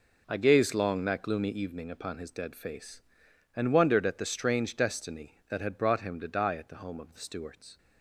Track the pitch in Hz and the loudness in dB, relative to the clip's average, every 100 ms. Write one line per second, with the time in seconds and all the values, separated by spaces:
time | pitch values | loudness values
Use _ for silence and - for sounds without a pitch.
0 | _ _ - 104 123 143 117 107 101 95 | _ _ -8 2 8 8 6 2 2 2
1 | 95 95 - 107 98 101 95 87 82 87 | 0 -2 -2 0 0 -2 -6 -6 -10 -8
2 | 95 87 87 - 85 78 - 73 - - | -8 -8 -10 -8 -10 -8 -10 -10 -14 -20
3 | _ _ _ _ _ - 123 151 165 110 | _ _ _ _ _ -4 2 4 6 6
4 | 95 - - - 127 120 113 - 120 - | 4 -2 -6 -2 0 0 -2 -2 -2 -2
5 | - 80 73 _ _ 101 104 92 110 117 | -10 -12 -14 _ _ -6 -4 0 0 2
6 | 101 85 82 101 104 82 - 78 92 85 | -2 -8 -6 -2 -2 -2 -10 -14 -10 -12
7 | 78 - - 87 78 - - - _ _ | -14 -16 -12 -10 -10 -14 -20 -20 _ _